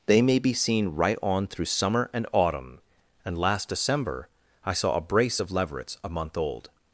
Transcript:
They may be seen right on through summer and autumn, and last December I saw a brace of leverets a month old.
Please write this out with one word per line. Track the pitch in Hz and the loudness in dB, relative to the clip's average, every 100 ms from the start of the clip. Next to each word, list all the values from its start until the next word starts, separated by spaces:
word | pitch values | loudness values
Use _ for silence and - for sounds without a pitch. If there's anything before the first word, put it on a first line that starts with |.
| - | 6
They | 107 | 6
may | 127 131 | 6 4
be | 131 | 2
seen | 117 - 110 98 | 0 0 0 0
right | 76 87 - | 2 0 2
on | 101 95 98 | 0 0 -2
through | - | -4
summer | 85 - 98 117 123 | -4 0 0 0 -2
and | 120 113 | -4 0
autumn, | 104 87 71 64 65 _ _ _ _ | 2 2 0 -10 -18 _ _ _ _
and | 95 85 | -8 0
last | 90 101 - | 0 0 -4
December | 90 - 147 110 64 - _ _ _ | -4 0 -2 -2 -6 -12 _ _ _
I | - | -6
saw | 90 95 | -2 0
a | 82 | 0
brace | 82 101 120 - | 2 2 2 -2
of | 92 | -2
leverets | 92 90 69 62 - 101 | -2 -2 -6 -12 -12 -6
a | |
month | 82 78 - | -6 -4 -2
old. | 76 58 - _ _ | -4 -4 -14 _ _